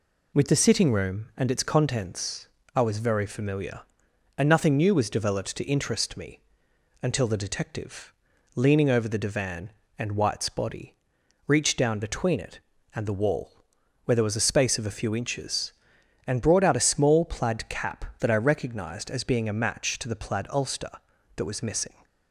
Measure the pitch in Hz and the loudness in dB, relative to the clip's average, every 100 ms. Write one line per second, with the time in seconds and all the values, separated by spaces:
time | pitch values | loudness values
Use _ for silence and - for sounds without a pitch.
0 | _ _ _ 147 135 156 - 214 165 107 | _ _ _ 0 4 4 6 6 4 4
1 | 95 98 110 - 127 127 - 151 147 123 | 0 -4 -10 -4 -2 -2 2 2 2 -2
2 | 90 - - - - _ _ 135 117 104 | -6 -8 -10 -10 -16 _ _ 0 0 0
3 | 117 107 101 - 104 98 87 - - _ | 0 0 -2 -6 -6 -6 -8 -12 -20 _
4 | _ _ _ - 143 160 165 139 185 180 | _ _ _ 0 4 6 6 4 4 4
5 | 113 117 104 98 95 - - 143 - 113 | 2 0 0 -2 -4 -8 -2 -2 -2 -4
6 | - - 85 - _ _ _ _ _ _ | -4 -6 -14 -16 _ _ _ _ _ _
7 | 127 131 120 107 101 - 160 - - - | -4 0 0 0 -4 -6 -6 -8 -12 -16
8 | - _ _ _ _ - 135 151 143 123 | -20 _ _ _ _ 2 4 6 6 2
9 | 110 107 107 104 95 85 98 _ _ - | 0 -4 -4 -4 -6 -8 -12 _ _ -10
10 | 104 101 104 - - - 117 - - _ | -6 0 0 -2 -6 -4 -4 -6 -16 _
11 | _ _ _ _ - 147 151 - 120 107 | _ _ _ _ 2 2 2 0 0 0
12 | 107 - 185 131 - - _ _ _ - | -4 -2 0 0 -4 -18 _ _ _ -6
13 | 107 98 104 71 - _ _ _ _ _ | -4 0 0 0 -6 _ _ _ _ _
14 | - 117 107 107 - 151 127 - 107 - | 0 2 2 0 2 2 2 0 -4 -4
15 | 117 113 120 - - - - _ _ _ | -4 -2 -4 -8 -6 -6 -6 _ _ _
16 | _ _ - 127 143 185 185 123 - - | _ _ -2 2 4 6 4 4 0 2
17 | 143 156 165 - 117 110 - - 101 - | 6 4 2 -2 -2 -2 -6 -6 -6 -8
18 | - - 117 110 123 151 131 113 80 92 | -14 -4 0 2 2 0 -4 -8 -10 -10
19 | - - - 120 110 104 113 - - - | -8 -6 -2 0 0 -2 -2 -2 -8 -6
20 | 120 104 - 101 - 143 131 - - - | -8 -8 -4 -6 -2 -2 -2 -6 -10 -12
21 | _ _ _ - 95 104 113 - - _ | _ _ _ -6 -6 -4 -6 -6 -8 _
22 | _ _ _ | _ _ _